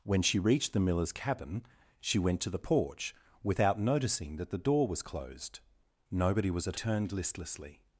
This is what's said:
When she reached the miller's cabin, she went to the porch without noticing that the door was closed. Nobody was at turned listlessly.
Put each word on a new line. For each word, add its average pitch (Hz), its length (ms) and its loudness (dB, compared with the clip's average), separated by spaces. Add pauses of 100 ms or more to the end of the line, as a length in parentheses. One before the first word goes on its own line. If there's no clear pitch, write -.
When 98 200 4
she - 160 2
reached 110 340 4
the 110 60 2
miller's 85 320 2
cabin, 113 540 -6 (340)
she - 180 -2
went 90 240 2
to - 80 -4
the 87 100 -4
porch 87 540 0 (300)
without 101 360 2
noticing 110 580 -2
that 87 120 -6
the 101 80 -4
door 139 300 2
was 90 160 -4
closed. 65 560 -10 (500)
Nobody 95 400 2
was 87 180 -2
at 90 100 -6
turned 107 380 -2
listlessly. 82 760 -8 (140)